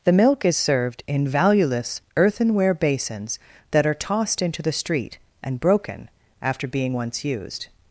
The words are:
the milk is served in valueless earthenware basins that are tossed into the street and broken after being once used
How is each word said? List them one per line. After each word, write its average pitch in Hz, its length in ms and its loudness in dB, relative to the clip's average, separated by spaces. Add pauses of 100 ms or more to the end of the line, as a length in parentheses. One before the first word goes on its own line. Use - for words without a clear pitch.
the 180 80 4
milk 220 340 4
is 170 120 2
served 123 500 0
in 139 200 0
valueless 143 720 2 (160)
earthenware 202 560 2
basins 127 640 -4 (320)
that 151 160 4
are 151 80 2
tossed 208 480 -2
into 170 220 -4
the 156 80 0
street - 480 -4 (240)
and 131 160 -4
broken 165 500 0 (320)
after 131 260 -4
being 127 300 -2
once 120 320 -6
used 120 440 -6 (220)